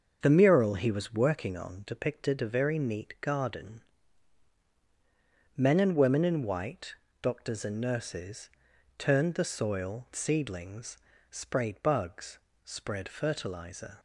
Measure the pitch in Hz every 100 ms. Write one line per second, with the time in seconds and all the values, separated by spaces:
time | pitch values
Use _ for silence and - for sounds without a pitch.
0 | _ _ 143 156 202 160 107 95 120 101
1 | - 110 135 156 101 87 87 90 104 -
2 | 156 - - 139 113 120 143 160 131 107
3 | - - - 143 127 - 107 113 _ _
4 | _ _ _ _ _ _ _ _ _ _
5 | _ _ _ _ _ - 131 165 196 160
6 | 131 139 175 160 110 92 101 175 - -
7 | _ _ 127 117 - 110 107 107 123 120
8 | - 87 92 110 - _ _ _ _ -
9 | - 139 170 165 170 - 110 98 92 113
10 | - - - 156 127 90 90 104 - -
11 | _ _ _ - - 135 113 101 151 135
12 | 87 - - - _ _ - - - 101
13 | 95 - 151 147 104 87 87 90 110 -